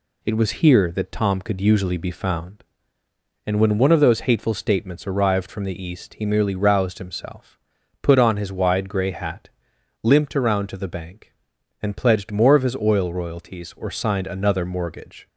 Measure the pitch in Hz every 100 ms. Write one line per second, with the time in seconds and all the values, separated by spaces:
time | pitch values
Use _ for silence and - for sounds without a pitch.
0 | _ _ - 110 110 - 156 123 90 92
1 | 90 - 107 95 - 92 101 107 95 90
2 | 87 - 95 85 85 104 _ _ _ _
3 | _ _ _ _ - 104 107 104 139 160
4 | 135 117 - 117 - 107 - 98 92 87
5 | - 98 98 95 - - 98 92 90 87
6 | - - 107 107 101 92 101 101 92 -
7 | 92 - - - _ _ _ _ _ _
8 | - 131 120 104 98 92 92 95 98 98
9 | 95 90 85 85 - _ _ _ _ _
10 | 113 147 147 143 123 104 101 95 92 87
11 | 82 101 _ _ _ _ _ _ 107 101
12 | 123 110 - 104 123 143 127 123 107 104
13 | 90 90 85 87 - 90 85 - 104 -
14 | 113 98 92 95 101 95 90 90 87 82
15 | 82 - -